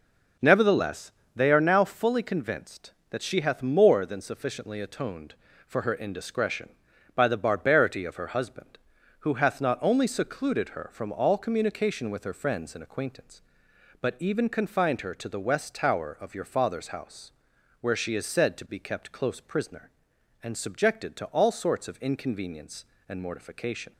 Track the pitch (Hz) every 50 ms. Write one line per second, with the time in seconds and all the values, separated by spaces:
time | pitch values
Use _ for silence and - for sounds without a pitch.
0 | _ _ _ _ _ _ _ _ - 143 185 202 226 208 190 131 85 76 76 -
1 | - - _ _ _ _ _ 113 131 143 147 151 156 170 185 202 196 - - -
2 | - 233 247 247 - - 208 170 110 - 101 76 - - - - - - _ _
3 | _ _ - 113 - - 190 185 147 156 131 - 131 127 139 185 214 208 135 101
4 | 95 87 101 95 - - 113 - - 135 - - - - 107 104 101 - - -
5 | 143 113 90 80 78 73 - _ _ _ _ - _ _ - 131 - 123 107 -
6 | 110 104 92 85 - - - 127 113 95 - - - - - _ _ _ _ _
7 | _ _ _ - 123 117 120 104 95 113 104 87 - 135 151 156 123 101 - 98
8 | 90 82 - - 87 87 - 123 131 - - - - _ - - _ _ _ _
9 | _ _ _ _ - 151 139 110 147 131 - - 139 127 123 - 147 180 233 269
10 | 269 - - - 165 - - - 269 277 220 123 - - - - - - - -
11 | 117 104 - - 123 156 196 196 - 226 226 220 220 214 - - 214 214 - -
12 | 127 107 101 98 - 101 90 - - 143 120 85 80 76 - 85 80 _ - -
13 | 135 131 127 - _ _ - - _ _ _ _ _ _ _ _ _ - _ _
14 | - 123 - - 175 190 208 220 240 220 - 226 214 - - 190 180 160 131 -
15 | - 92 85 - - 107 - 101 95 113 139 151 - - - - - 139 110 87
16 | 78 76 76 - 98 95 - 98 90 - - 131 127 107 90 78 - - - 85
17 | 73 - - - - - _ _ _ _ _ _ _ _ _ _ - 120 113 -
18 | - - 113 104 98 - - 175 160 113 - - - - 107 92 _ - 107 -
19 | _ - - - 135 120 - - _ - - 160 - - - 80 - - _ _
20 | _ _ _ _ _ _ _ _ - 117 113 - - 107 92 - 202 220 214 220
21 | - 80 - - 104 - - 147 196 233 220 - - 175 123 - - - 87 -
22 | 123 131 139 - - 135 110 95 95 90 82 76 76 80 - - - _ _ _
23 | _ - 101 92 90 87 87 - - - 82 - - 123 113 - - - _